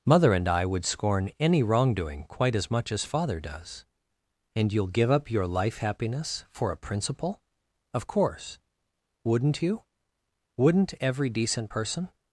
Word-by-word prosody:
Mother 155 - +8
and 90 -1 +1
I 85 0 +2
would 95 -1 -2
scorn 100 +1 0
any 160 0 +5
wrongdoing 105 - +1
quite 125 +6 0
as 100 -1 -2
much 115 0 -1
as 105 -1 -1
father 150 - -2
does." 80 0 -12 0.7
"And 110 -1 +1
you'll 105 -3 +1
give 115 +6 +2
up 145 -2 +3
your 105 -5 0
life 95 +5 -1
happiness 115 +7 -3
for - - -2
a - - -8
principle?" 145 - -4 0.5
"Of - - -4
course. - - -1 0.6
Wouldn't 120 +6 +2
you? 190 +7 -1 0.7
Wouldn't 170 +8 +5
every 130 0 0
decent 115 0 -1
person? 110 - -4
115 Hz, 150 wpm, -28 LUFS, 100-145 Hz, 0.7 s, Mother